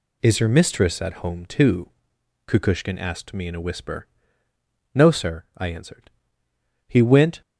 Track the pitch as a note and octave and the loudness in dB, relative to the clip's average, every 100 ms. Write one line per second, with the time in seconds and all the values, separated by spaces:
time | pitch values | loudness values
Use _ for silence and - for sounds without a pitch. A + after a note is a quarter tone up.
0 | _ _ A#2 - A2+ C3+ F3 - F2+ - | _ _ 0 2 2 2 2 0 -2 0
1 | F#2 - F2+ E2+ F2 - C#3 F2 - _ | -10 -8 -10 -10 -10 2 2 2 -8 _
2 | _ _ _ _ - G#2+ - F2+ - F2+ | _ _ _ _ -4 -2 0 -2 -4 -8
3 | F2 E2 - G2 F2 E2+ F2 - - - | -8 -10 -12 -10 -8 -6 -8 -8 -10 -12
4 | - _ _ _ _ _ _ _ _ B2+ | -14 _ _ _ _ _ _ _ _ 4
5 | E3 D#3 E2+ E2 _ _ F2+ E2 - - | 4 4 -6 -8 _ _ -8 -8 -14 -20
6 | _ _ _ _ _ _ _ _ _ B2 | _ _ _ _ _ _ _ _ _ 2
7 | A#2 C3+ D#3+ - _ | 6 4 4 -2 _